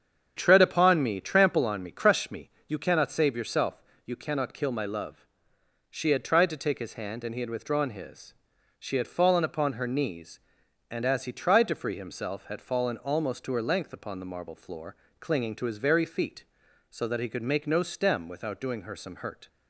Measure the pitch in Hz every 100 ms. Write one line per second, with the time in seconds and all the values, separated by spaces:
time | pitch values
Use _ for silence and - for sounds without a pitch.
0 | _ _ _ - - 190 185 - 185 175
1 | 127 98 - 190 190 170 120 101 90 -
2 | 214 - - 85 71 _ _ 151 180 170
3 | 139 - 147 117 110 156 107 - _ _
4 | - 120 - 143 127 - 143 117 104 104
5 | 87 - _ _ _ _ _ _ _ -
6 | 156 135 - 165 180 151 151 135 113 -
7 | 104 113 117 117 117 113 - 147 139 101
8 | 73 69 - _ _ _ _ _ - 131
9 | 120 - 180 180 156 156 143 113 123 135
10 | 127 85 82 - _ _ _ _ _ 117
11 | 123 131 - - - 208 233 - 120 92
12 | 92 - 98 98 - 107 - 127 123 117
13 | 139 151 147 120 - 123 117 185 - 101
14 | 107 95 92 90 85 80 - 82 85 -
15 | _ _ - 151 113 107 123 104 139 165
16 | 165 - 160 - _ _ _ _ _ -
17 | 117 117 120 123 120 143 147 160 175 -
18 | 196 113 82 90 110 101 131 117 95 98
19 | 95 87 113 - - _